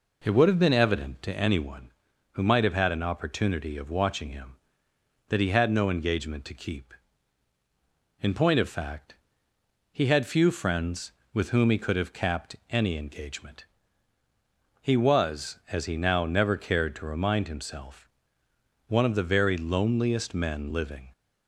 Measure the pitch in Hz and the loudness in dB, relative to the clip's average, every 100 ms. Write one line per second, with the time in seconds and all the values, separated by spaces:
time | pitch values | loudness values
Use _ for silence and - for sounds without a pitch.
0 | _ _ 110 104 170 180 170 120 117 90 | _ _ 2 6 6 6 4 6 4 2
1 | 67 64 - 98 104 92 69 67 65 _ | -2 -8 -8 -2 2 2 0 -10 -18 _
2 | _ _ _ - 98 120 107 90 92 82 | _ _ _ -2 2 4 2 2 0 0
3 | 85 85 82 - 107 85 80 73 71 85 | -4 -4 -8 -2 0 0 -4 -10 -6 0
4 | 98 - 76 69 67 67 _ _ _ _ | 0 -2 -10 -12 -14 -20 _ _ _ _
5 | _ _ _ 104 95 107 117 107 101 87 | _ _ _ 0 2 4 2 2 0 0
6 | 82 85 78 73 - - - 73 - - | -2 -2 -4 -10 -12 -12 -10 -10 -14 -20
7 | _ _ _ _ _ _ _ _ _ _ | _ _ _ _ _ _ _ _ _ _
8 | _ _ 101 92 165 147 90 - 73 76 | _ _ -2 2 2 4 0 -4 -8 -10
9 | _ - _ _ _ _ _ _ _ - | _ -20 _ _ _ _ _ _ _ -2
10 | 131 147 131 160 170 170 95 85 85 87 | 2 2 2 2 2 2 -2 0 -2 -6
11 | - _ _ 110 90 120 117 107 - 90 | -12 _ _ -4 0 2 4 2 0 -2
12 | 87 - 92 85 - - _ 117 107 80 | -2 -2 -2 -2 -8 -20 _ -2 -2 -2
13 | 73 - 73 - 73 - - _ _ _ | -8 -10 -12 -12 -16 -20 -20 _ _ _
14 | _ _ _ _ _ _ _ _ - 127 | _ _ _ _ _ _ _ _ 2 4
15 | 127 143 82 76 73 - - 87 82 80 | 4 4 2 -4 -12 -14 -6 -6 -4 -2
16 | 90 90 82 90 104 98 - 87 80 73 | 2 2 2 2 2 0 0 0 0 -6
17 | 78 78 101 107 95 76 - 73 67 - | -8 -4 0 0 -2 -8 -10 -12 -14 -20
18 | _ _ _ _ _ _ _ _ _ 110 | _ _ _ _ _ _ _ _ _ 2
19 | 123 104 87 98 101 90 82 90 107 117 | 2 0 2 2 2 0 0 0 2 0
20 | 120 117 - 87 82 76 73 80 73 69 | 0 -2 -4 -4 -2 -4 -4 -4 -4 -10
21 | 65 _ _ _ | -16 _ _ _